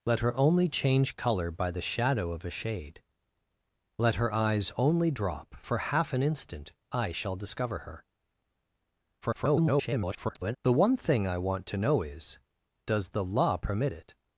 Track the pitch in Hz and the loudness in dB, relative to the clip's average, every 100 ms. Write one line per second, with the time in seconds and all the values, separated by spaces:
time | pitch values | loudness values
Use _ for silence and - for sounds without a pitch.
0 | - 113 120 127 143 180 180 - 135 135 | 0 2 2 4 4 4 2 2 2 4
1 | 135 - 120 101 85 85 90 87 - - | 2 0 0 0 -2 -2 -2 -2 -4 0
2 | 123 123 87 82 87 - 113 104 73 - | 0 0 -2 -4 -6 -6 -6 -6 -8 -16
3 | _ _ _ _ _ _ _ _ _ - | _ _ _ _ _ _ _ _ _ 0
4 | 113 95 117 107 110 107 98 - 135 170 | 0 2 0 2 2 0 -2 0 2 2
5 | 165 135 98 76 - - - 113 - 147 | 0 0 -2 -4 -12 -18 -4 -4 0 -2
6 | 165 127 143 156 - 76 73 _ _ 123 | 0 0 0 -2 -6 -8 -12 _ _ -4
7 | 101 82 101 95 101 - 123 98 - 82 | -2 -4 -4 -4 -4 -4 -4 -4 -8 -16
8 | _ _ _ _ _ _ _ _ _ _ | _ _ _ _ _ _ _ _ _ _
9 | _ _ - - 135 156 165 143 - 113 | _ _ -4 0 2 4 4 2 0 -2
10 | 92 - 110 - 95 123 127 123 208 262 | -2 -2 -6 -4 -6 0 2 4 4 2
11 | - 123 95 90 92 95 - 98 110 143 | 2 2 2 0 0 -2 -2 -2 2 0
12 | 76 78 - - _ _ _ _ - 107 | -2 -6 -8 -8 _ _ _ _ -2 -2
13 | 95 107 92 107 160 90 - 104 135 80 | 0 -4 -2 0 0 0 -2 0 -2 -4
14 | - - _ | -14 -20 _